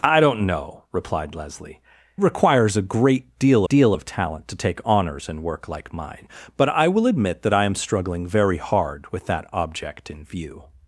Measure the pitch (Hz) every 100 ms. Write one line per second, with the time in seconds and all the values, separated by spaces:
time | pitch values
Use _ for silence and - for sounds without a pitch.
0 | 143 160 151 113 98 78 71 - _ 92
1 | - 78 78 80 73 - 78 - _ _
2 | _ - 190 - 180 135 110 101 101 113
3 | 135 131 - _ 135 123 92 143 123 92
4 | - - 85 78 - - 101 85 - 104
5 | 87 71 - 78 82 76 - 76 - 85
6 | 78 - - - - - 139 - 160 202
7 | 240 180 98 85 - 101 101 95 - 104
8 | 92 87 87 107 101 85 - 104 76 71
9 | - - - 82 - 95 80 80 78 -
10 | - 76 73 90 78 - - -